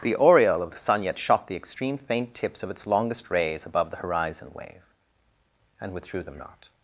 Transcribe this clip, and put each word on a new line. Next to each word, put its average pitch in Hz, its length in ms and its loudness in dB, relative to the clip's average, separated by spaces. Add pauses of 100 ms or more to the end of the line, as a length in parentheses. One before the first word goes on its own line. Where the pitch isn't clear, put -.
The 110 140 -2
aureole 120 480 6
of 82 80 -8
the - 60 -16
sun 104 260 0
yet 90 140 -2
shot - 300 2
the 95 80 -6
extreme 135 420 -6
faint 120 360 -4
tips - 300 -8
of 98 80 -8
its - 160 -10
longest 113 420 0
rays 80 360 0
above 82 260 -2
the - 60 -10
horizon 82 580 -4
wave, - 320 -16 (920)
and 101 140 -10
withdrew 90 300 -8
them 71 160 -14
not. - 320 -18 (140)